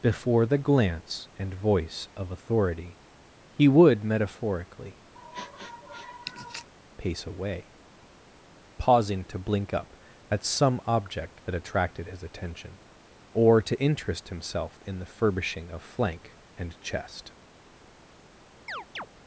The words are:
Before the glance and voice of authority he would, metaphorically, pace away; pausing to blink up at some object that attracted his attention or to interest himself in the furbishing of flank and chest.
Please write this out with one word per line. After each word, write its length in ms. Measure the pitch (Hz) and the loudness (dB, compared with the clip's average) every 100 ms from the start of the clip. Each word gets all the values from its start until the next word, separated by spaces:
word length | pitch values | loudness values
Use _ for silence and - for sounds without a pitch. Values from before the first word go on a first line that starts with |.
Before 460 | 120 - 127 120 113 | 2 2 2 4 4
the 100 | 143 | 2
glance 720 | 139 139 98 82 - - - - | 4 4 4 0 -10 -14 -14 -10
and 160 | 98 | -8
voice 560 | 92 104 98 80 - - - | -2 2 2 2 -10 -14 -10
of 140 | 90 | -10
authority 680 | 90 - 113 95 82 87 - - - - - - | -10 0 2 2 -2 -10 -18 -20 -20 -20 -20 -16
he 160 | - 143 | 4 6
would, 360 | 139 170 110 | 10 8 6
metaphorically, 960 | 107 110 104 - 113 90 87 - 98 - - - - - - - 960 932 - - 988 - - - - - - - - - | 2 0 0 -2 -4 -4 -6 -14 -18 -18 -20 -20 -16 -14 -14 -16 -18 -18 -18 -18 -18 -14 -14 -14 -14 -16 -16 -20 -20 -8
pace 280 | 95 85 - | -8 -6 -10
away; 480 | 92 98 87 - - - - - - - - - - - - | -8 -8 -8 -12 -20 -20 -20 -20 -20 -20 -20 -20 -20 -20 -4
pausing 480 | - 123 101 95 92 | 4 4 4 -4 -6
to 140 | 101 | -10
blink 340 | 92 101 101 | -2 -2 -2
up 220 | 92 - - - - - | -6 -6 -20 -20 -20 -4
at 140 | 104 | -4
some 360 | - - 139 123 - | -2 2 2 2 0
object 580 | 117 101 - 82 - - | -2 -2 -10 -10 -12 -6
that 100 | 87 | -6
attracted 500 | - 98 90 - 85 | -2 -2 0 -4 -12
his 160 | 90 | -12
attention 580 | 85 - 87 82 - - - - - - - | -14 -10 -10 -10 -16 -20 -20 -20 -20 -20 -4
or 280 | - 113 113 | 4 6 6
to 180 | - 120 | 4 0
interest 460 | 139 151 - 82 - | 2 0 -2 -6 -8
himself 540 | 90 - 87 80 - - | -12 -6 -6 -6 -10 -10
in 140 | 92 | -10
the 60 | 90 | -10
furbishing 640 | - 110 92 - 82 85 | 0 0 2 -4 -8 -10
of 100 | 85 | -14
flank 560 | - - 107 80 - - - - | -10 -4 -2 -4 -16 -20 -20 -10
and 240 | 87 - | -10 -8
chest. 540 | - - - - - - - - - - - - - - - - - - - 807 762 - 762 - | -8 -8 -8 -16 -18 -20 -20 -20 -20 -20 -20 -20 -20 -20 -20 -20 -20 -20 -14 -14 -14 -16 -18 -18